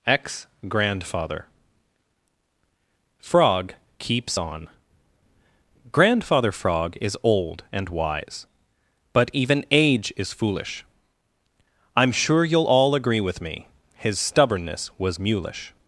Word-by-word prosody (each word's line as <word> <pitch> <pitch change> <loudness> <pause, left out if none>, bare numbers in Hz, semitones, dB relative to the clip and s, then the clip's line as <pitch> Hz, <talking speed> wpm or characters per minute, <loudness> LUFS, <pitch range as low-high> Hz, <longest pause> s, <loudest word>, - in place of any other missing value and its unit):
Ex - - 0 0.2
GRANDFATHER 90 -6 -3 1.7
FROG 95 - +2 0.2
KEEPS 120 +1 -2
ON 80 -2 -7 1.2
Grandfather 165 - +4
Frog 85 -2 -2
is 105 -1 -3
old 90 -6 0
and 95 -2 -5
wise, 80 -3 -5 0.7
But 120 0 +4
even 140 +1 +1
age 145 -8 +4
is 100 - -5
foolish. 105 -4 -5 1.1
I'm 125 +1 +5
sure 155 +8 +3
you'll 165 -1 +3
all 135 +1 +4
agree 120 -5 0
with 90 -4 -4
me 80 -3 -10 0.3
His 105 -5 -3
stubbornness 105 - +1
was 95 -2 -3
mulish. 100 -2 -4
105 Hz, 100 wpm, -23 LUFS, 90-130 Hz, 1.7 s, I'm